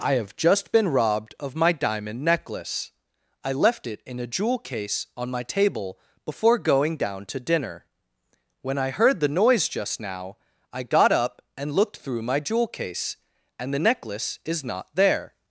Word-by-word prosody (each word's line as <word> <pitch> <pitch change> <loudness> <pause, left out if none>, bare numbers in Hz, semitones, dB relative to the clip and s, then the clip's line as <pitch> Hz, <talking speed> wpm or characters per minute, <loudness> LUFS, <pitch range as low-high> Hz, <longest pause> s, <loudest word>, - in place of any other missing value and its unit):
"I - - +2
have 110 -6 -2
just 195 +4 +3
been 225 -3 +5
robbed 110 - +1
of 140 -2 -7
my 165 +2 +5
diamond 115 -6 -3
necklace. 170 0 -1 0.5
I 135 - -1
left 215 - +2
it 110 -3 -7
in 125 -1 -9
a 120 - -4
jewel 210 - 0
case 110 - -4
on 125 0 -5
my 125 -1 -3
table 125 - -1 0.3
before 225 +10 +3
going 155 -4 +2
down 100 -5 -4
to 135 - -5
dinner. 140 -2 -2 0.8
When 135 +1 -2
I 135 0 0
heard 220 - +4
the 150 - +3
noise 210 - +4
just 105 - -4
now, 95 -3 -8 0.4
I - - -4
got - - +5
up - - 0
and 145 +2 -5
looked 205 +5 +2
through 120 -5 -5
my 130 +4 +1
jewel 230 +10 0
case, 90 - -5 0.4
and 125 +2 -5
the 140 - 0
necklace 125 - 0
is 165 -2 -3
not 100 -7 -6
there." 195 +1 +3
135 Hz, 180 wpm, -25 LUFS, 115-175 Hz, 0.8 s, been